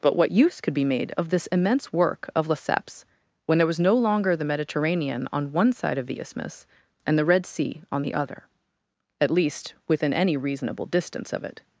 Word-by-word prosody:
But 145 - +4
what 170 - +4
use 290 - +5
could - - -2
be 140 -1 +1
made 135 -2 0
of 170 - -3
this 180 -1 0
immense 190 +9 +1
work 170 +1 +1
of 160 -1 +1
Lesseps 160 -2 -3 0.4
when 160 +1 +3
there 165 - +5
was 165 +1 -2
no 185 +5 +5
longer 210 -6 +3
the 155 -2 -4
Mediterranean 150 -2 -1
on 145 -1 -3
one 180 - +4
side 245 - -3
of 130 -2 -4
the - - -6
isthmus - - -10 0.4
and 155 - +3
the 150 - +3
Red 180 +2 +4
Sea 160 - -5
on 140 - -1
the 140 - -4
other, 145 -2 -5 0.7
at - - +3
least, 160 -4 0
within 150 -3 +2
any 175 -2 +2
reasonable 140 0 -4
distance 175 0 -3
of - - -5
it? - - -11
160 Hz, 205 wpm, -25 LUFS, 145-180 Hz, 0.7 s, use